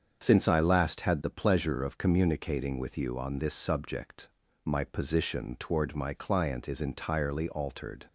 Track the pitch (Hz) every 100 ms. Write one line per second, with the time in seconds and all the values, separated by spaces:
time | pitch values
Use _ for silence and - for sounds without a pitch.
0 | _ _ - 104 - 80 82 92 82 -
1 | - 82 71 - 107 92 82 64 69 -
2 | 95 90 90 76 - 71 67 65 64 -
3 | 65 62 67 69 76 - - 76 64 60
4 | - - - _ _ _ 76 73 69 -
5 | 73 80 - 67 53 64 - 80 76 76
6 | 69 - - 95 78 64 73 69 71 65
7 | - 80 71 71 82 76 71 - 53 57
8 | -